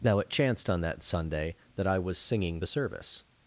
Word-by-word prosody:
Now 110 -4 +6
it 100 - 0
chanced 135 -7 +2
on 90 - +2
that 85 -1 -3
Sunday 80 -1 -1 0.2
that 100 - -1
I 95 0 +3
was 90 0 -2
singing 90 -9 +1
the - - -3
service. - - -3
90 Hz, 210 wpm, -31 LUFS, 85-100 Hz, 0.2 s, Now